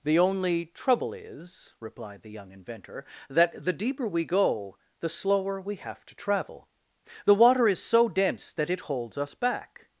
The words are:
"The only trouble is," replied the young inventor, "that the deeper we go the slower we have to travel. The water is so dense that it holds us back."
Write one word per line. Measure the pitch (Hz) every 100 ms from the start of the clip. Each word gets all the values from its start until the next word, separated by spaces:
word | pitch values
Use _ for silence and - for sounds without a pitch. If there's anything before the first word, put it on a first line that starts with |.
"The | 147 160
only | 185 196 180 170
trouble | 165 - - 226 123
is," | 98 87 120 175 - - _
replied | 110 117 107 101
the | 110
young | 104 95
inventor, | 98 92 110 - 117 - - -
"that | 139 170
the | 156 151
deeper | 147 226 269 233
we | 170
go | 151 190 180 113 98 _ _ _
the | 165
slower | - 196 196 190 196
we | 185
have | 208 120 107 -
to |
travel. | - - 202 - 82 _ _ _ _ - -
The | -
water | 202 240 254 226
is | 180
so | - 226 233
dense | 175 196 117 -
that | - 151
it | 180 -
holds | 135 117
us | 139 143
back." | - 247 165 - - _ _